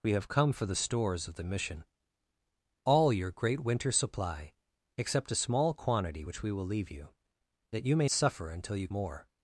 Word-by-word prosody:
We 110 Hz, -1 st, +2 dB
have 100 Hz, -1 st, 0 dB
come 145 Hz, +1 st, +4 dB
for 115 Hz, -3 st, -3 dB
the 95 Hz, -3 st, -3 dB
stores 95 Hz, -6 st, 0 dB
of 85 Hz, -, -12 dB
the 85 Hz, -, -8 dB
Mission 90 Hz, -3 st, -4 dB, 1.0 s
all 145 Hz, +1 st, +7 dB
your 90 Hz, -3 st, -2 dB
great 115 Hz, +9 st, -1 dB
winter 120 Hz, +2 st, 0 dB
supply, 85 Hz, -9 st, 0 dB, 0.4 s
except -, -, -1 dB
a -, -, -1 dB
small 145 Hz, +6 st, +2 dB
quantity 90 Hz, -, -2 dB
which 85 Hz, +6 st, -10 dB
we 105 Hz, -, -1 dB
will 95 Hz, -1 st, -4 dB
leave 100 Hz, -1 st, -3 dB
you 75 Hz, -1 st, -13 dB, 0.6 s
that 110 Hz, +2 st, -5 dB
you 140 Hz, +4 st, +4 dB
may 150 Hz, -3 st, +4 dB
suffer 130 Hz, -, +2 dB
until 90 Hz, +5 st, -7 dB
you 95 Hz, -1 st, -4 dB
more. 100 Hz, -3 st, -6 dB
100 Hz, 190 wpm, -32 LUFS, 90-125 Hz, 1.0 s, all